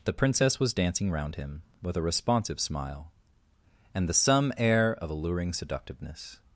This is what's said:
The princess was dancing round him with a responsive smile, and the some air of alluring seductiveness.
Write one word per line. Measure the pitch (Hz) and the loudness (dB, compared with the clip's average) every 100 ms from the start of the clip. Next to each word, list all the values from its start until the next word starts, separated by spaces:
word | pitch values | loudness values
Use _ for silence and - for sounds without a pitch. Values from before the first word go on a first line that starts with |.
The | - | -2
princess | - 135 131 131 - | 2 2 4 2 2
was | 127 | 0
dancing | 98 90 90 101 | 2 0 0 -2
round | 80 76 | 0 -4
him | 82 71 73 - _ | -6 -8 -10 -14 _
with | 87 | -4
a | 87 | -2
responsive | 82 - - 120 104 73 | 0 0 2 0 0 -6
smile, | - 76 69 71 80 _ _ _ _ _ _ _ _ | -4 -4 -4 -8 -14 _ _ _ _ _ _ _ _
and | 98 85 | -2 2
the | |
some | 87 - 135 139 - | 2 4 4 2 2
air | 113 113 113 | 4 6 4
of | - 80 | 0 -4
alluring | 78 82 87 87 | -4 -2 0 -2
seductiveness. | 85 73 69 - - 69 76 - - _ | -4 -4 -6 -6 -12 -12 -12 -16 -20 _